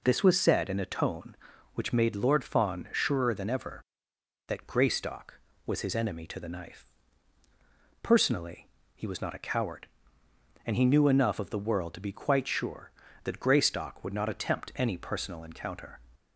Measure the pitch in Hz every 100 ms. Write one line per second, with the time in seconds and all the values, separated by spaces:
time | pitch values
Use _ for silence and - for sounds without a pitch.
0 | - 123 190 180 - 107 82 98 95 -
1 | 131 80 - - - - _ - - 120
2 | 117 101 120 147 - 127 101 90 87 -
3 | - 139 123 101 101 127 - - - _
4 | _ _ _ _ - 104 - 120 131 -
5 | 76 65 - - _ _ - 98 98 113
6 | 113 82 80 90 87 87 85 - _ _
7 | _ _ _ _ _ _ _ _ _ _
8 | - 226 - 101 85 87 - _ _ _
9 | 104 92 90 82 - 117 98 80 - _
10 | _ _ _ _ _ _ - 110 127 147
11 | 147 135 117 95 98 104 104 104 85 98
12 | 101 - - 139 127 - 98 78 - _
13 | - - - 95 127 143 - 92 78 -
14 | 101 101 107 - - - - - 123 90
15 | - 101 - 85 80 82 104 87 - -
16 | - - _